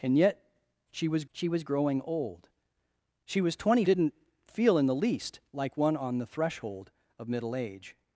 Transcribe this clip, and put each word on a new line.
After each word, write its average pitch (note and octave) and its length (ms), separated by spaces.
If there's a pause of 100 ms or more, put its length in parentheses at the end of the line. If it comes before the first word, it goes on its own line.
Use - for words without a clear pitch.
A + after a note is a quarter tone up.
And C3 160
yet F#3+ 260 (460)
she - 180
was D#3 240
she - 160
was E3 160
growing C#3+ 380
old, C3+ 480 (760)
she - 160
was E3+ 160
twenty A3+ 280
didn't F3 300 (340)
feel A3 300
in C#3+ 80
the C3 100
least E3 460 (120)
like C#3 240
one D3+ 200
on B2 220
the A#2+ 80
threshold A2+ 640 (280)
of A2 80
middle A#2 280
age. G2 420 (180)